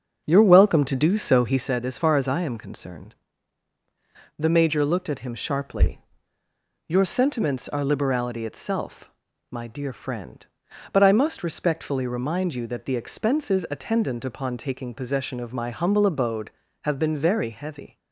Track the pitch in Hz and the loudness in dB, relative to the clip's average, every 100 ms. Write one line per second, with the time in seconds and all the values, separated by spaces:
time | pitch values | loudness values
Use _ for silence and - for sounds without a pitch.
0 | _ _ - 175 220 180 202 156 139 131 | _ _ 2 6 8 8 8 4 2 2
1 | 156 208 - 127 113 131 - 123 123 - | 2 0 4 2 4 -2 0 -4 -4 -2
2 | 160 147 131 151 165 117 - 95 92 85 | 0 2 0 -2 -2 -6 -10 -12 -12 -14
3 | 104 _ _ _ _ _ _ _ _ _ | -16 _ _ _ _ _ _ _ _ _
4 | _ - - - 156 165 165 151 147 175 | _ -20 -20 -2 2 4 4 2 0 0
5 | - 139 127 113 - 139 139 107 - - | -2 -6 -6 -8 -4 -4 -4 2 2 2
6 | _ _ _ _ _ _ _ _ _ 170 | _ _ _ _ _ _ _ _ _ 0
7 | 190 - 269 254 156 131 - 143 139 139 | 0 2 0 2 -2 -2 -4 -4 0 0
8 | 139 123 123 117 113 - - 190 104 - | 0 0 -2 -4 -8 -8 -6 -4 -6 -12
9 | - _ _ _ _ 120 120 123 143 120 | -20 _ _ _ _ -10 -8 -8 -8 -6
10 | - 117 71 - - _ _ - - 196 | -8 -6 -8 -16 -20 _ _ -20 0 4
11 | 196 208 311 - 170 - - - - 135 | 6 6 2 -2 -6 -2 -2 -2 -2 -2
12 | 127 123 131 180 185 123 117 120 135 123 | -2 -2 -2 -2 -2 -4 -6 -6 -2 -4
13 | 117 - 214 294 - 190 180 147 - 226 | -4 -4 0 0 0 -2 -2 -8 0 0
14 | 170 120 131 - 131 123 135 127 123 117 | 0 -2 -6 -4 -4 -4 -6 -6 -8 -8
15 | 123 139 131 123 120 123 120 110 175 208 | -4 -2 -2 -8 -6 -4 -6 -2 0 2
16 | 208 139 120 113 107 _ _ _ 151 135 | 2 2 -2 -2 -8 _ _ _ -6 -2
17 | 156 151 160 214 117 107 147 151 - _ | -2 0 0 0 -4 -6 -12 -12 -18 _
18 | _ | _